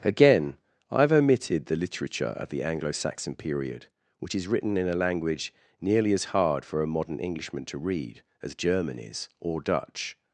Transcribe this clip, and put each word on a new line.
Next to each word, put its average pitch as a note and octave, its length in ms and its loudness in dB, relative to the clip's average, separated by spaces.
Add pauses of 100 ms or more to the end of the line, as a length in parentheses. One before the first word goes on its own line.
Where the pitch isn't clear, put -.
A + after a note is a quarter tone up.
Again, G2+ 540 6 (320)
I B2+ 120 2
have D3 100 6
omitted C3 560 4
the D#2+ 80 0
literature C#2+ 580 -4
of - 160 -8
the C2+ 140 -4
Anglo D#2 280 -2
Saxon - 440 -6
period, C#2 500 -6 (320)
which - 160 -8
is F#2 140 -4
written G#2+ 280 0
in F#2 140 0
a F2 60 0
language F2 580 -2 (260)
nearly G#2 320 2
as - 220 0
hard D#2+ 320 2
for D#2 160 -2
a D#2 60 0
modern D#2+ 320 -4
Englishman D#2 460 -6
to - 120 -10
read D2+ 460 -4 (180)
as - 140 -10
German E2+ 420 0
is, A1+ 320 -12 (100)
or D#2+ 220 -4
Dutch. - 560 -4 (180)